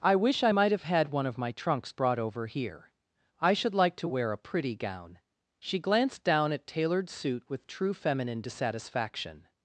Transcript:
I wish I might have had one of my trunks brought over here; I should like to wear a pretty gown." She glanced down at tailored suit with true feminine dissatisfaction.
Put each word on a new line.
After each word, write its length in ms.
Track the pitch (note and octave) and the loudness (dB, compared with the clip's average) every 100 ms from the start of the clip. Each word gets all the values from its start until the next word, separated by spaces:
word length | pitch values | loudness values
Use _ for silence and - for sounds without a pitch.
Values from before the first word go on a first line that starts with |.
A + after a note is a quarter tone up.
I 120 | F3 | 4
wish 280 | G3 A3+ C#4 | 4 4 4
I 80 | A#3 | 4
might 220 | G3+ G3+ | 4 4
have 120 | G3+ | 2
had 280 | D3+ F3 D3+ | 2 2 2
one 160 | C#3+ C3+ | 0 -2
of 100 | A#2 | -2
my 140 | A#2+ | -6
trunks 400 | - - C#3 - | -4 -2 -2 -4
brought 280 | - B2+ A#2+ | 0 2 2
over 280 | A2 A2+ | -2 -4
here; 480 | A2+ C#3+ A#2 D#2+ - _ _ _ _ _ | -6 -4 -6 -8 -20 _ _ _ _ _
I 140 | E3+ | 2
should 200 | G3+ A#3+ | 2 0
like 220 | G3 F3+ - | 2 2 2
to 120 | E3+ | -4
wear 240 | B2+ A2+ | -2 -2
a 60 | G#2 | -4
pretty 380 | - F3+ C3+ G#2+ | -4 -2 -2 -4
gown." 440 | G#2 F#2 E2+ F2+ _ _ _ _ | -6 -8 -14 -20 _ _ _ _
She 200 | - F#3 | -4 -2
glanced 440 | F#3 G#3+ C4 - | 2 2 2 -2
down 300 | - D#3 D3+ | 2 2 2
at 140 | D3 - | -2 -4
tailored 420 | D#3+ D#3+ F3+ F#3 | -2 0 0 -2
suit 360 | - C#3+ B2 _ | -6 -4 -4 _
with 180 | C3+ - | -10 -10
true 280 | - F#3+ | -4 -4
feminine 480 | G3 D#3+ C3+ B2 A#2 | -2 -2 0 -2 -6
dissatisfaction. 1040 | A#2+ - A#2+ A2 - B2+ A2 - E2+ D2+ - _ | -8 -4 -2 -2 -4 -4 -4 -6 -12 -14 -20 _